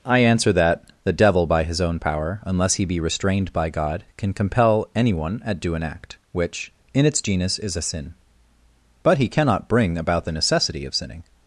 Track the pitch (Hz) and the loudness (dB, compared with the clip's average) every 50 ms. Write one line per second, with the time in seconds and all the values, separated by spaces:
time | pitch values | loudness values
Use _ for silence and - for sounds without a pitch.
0 | _ 127 123 123 120 117 117 110 - 107 95 90 82 85 85 - - - _ _ | _ 2 2 4 4 4 4 4 2 2 4 4 4 4 2 0 -4 -20 _ _
1 | _ 98 85 - 107 104 90 90 85 78 82 82 80 82 85 85 92 85 85 85 | _ -4 2 4 4 6 6 4 2 2 2 0 0 -2 -2 -2 -2 -2 -2 -2
2 | - 76 76 76 78 80 98 104 - 92 92 90 92 95 - - 101 82 92 85 | -4 -4 -4 -2 -4 -4 -6 -6 -6 -4 0 0 0 0 0 -2 -2 -2 -2 -2
3 | 80 82 - - - 98 95 98 95 87 - 87 80 82 - 82 76 76 78 92 | -2 -4 -4 -2 -2 0 0 0 -2 -2 -2 -2 -4 -2 -2 -4 -4 -2 -4 -6
4 | - _ _ - - 98 95 - 104 95 - 127 120 113 107 110 - - _ 104 | -10 _ _ -6 -6 -6 -2 -2 -4 -2 2 2 4 4 4 2 -2 -2 _ 0
5 | 120 120 95 78 78 80 104 123 - 113 101 78 - 90 82 80 80 76 - - | 0 2 0 0 -2 -4 -6 -6 -6 -6 -8 -4 -4 -4 -4 -4 -4 -6 -8 -12
6 | - _ - _ _ _ - 90 85 - - - - - _ _ _ _ - 131 | -18 _ -20 _ _ _ -4 -4 -4 -4 -4 -12 -14 -14 _ _ _ _ 0 2
7 | 143 151 147 - - 107 98 90 90 92 - - 110 101 85 85 - - - 80 | 2 2 2 0 -2 -2 -2 0 0 -2 -4 -6 -6 -6 -6 -6 -6 -6 -8 -10
8 | 71 78 80 _ _ _ _ _ _ _ _ _ _ _ _ _ _ _ _ _ | -12 -12 -16 _ _ _ _ _ _ _ _ _ _ _ _ _ _ _ _ _
9 | _ 160 175 139 131 - - 156 151 135 101 - - _ 110 120 113 87 85 82 | _ 2 2 2 0 0 0 0 2 2 2 0 0 _ 2 2 2 2 0 -2
10 | 80 85 85 85 - 87 80 78 - - - 85 - - 76 73 69 67 - - | -2 0 0 0 -2 -4 -2 0 0 2 2 0 -2 -4 -6 -8 -10 -8 -8 -8
11 | - - - 82 - _ _ _ _ | -8 -10 -14 -18 -20 _ _ _ _